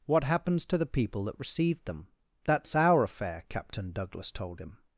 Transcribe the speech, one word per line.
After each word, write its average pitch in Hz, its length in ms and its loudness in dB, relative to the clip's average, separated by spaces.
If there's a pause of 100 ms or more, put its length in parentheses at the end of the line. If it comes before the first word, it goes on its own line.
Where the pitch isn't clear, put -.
"What 151 180 4
happens 170 440 0
to 180 100 0
the 160 80 2
people 110 400 -2
that - 140 -6
received 165 460 -2
them?" 80 260 -10 (320)
"That's - 300 0
our 156 300 6
affair," 87 440 -6
Captain 95 440 -6
Douglas 92 400 -6
told 87 280 -8
him. 92 240 -14 (160)